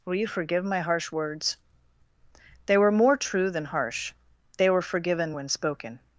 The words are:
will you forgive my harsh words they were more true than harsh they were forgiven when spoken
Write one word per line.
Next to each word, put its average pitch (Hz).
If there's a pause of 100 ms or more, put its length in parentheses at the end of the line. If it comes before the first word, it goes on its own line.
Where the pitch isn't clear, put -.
will 180
you 214
forgive 175
my 196
harsh 170
words 156 (1080)
they 202
were 208
more 240
true 190
than 156
harsh 135 (440)
they 190
were 185
forgiven 170
when 139
spoken 131 (180)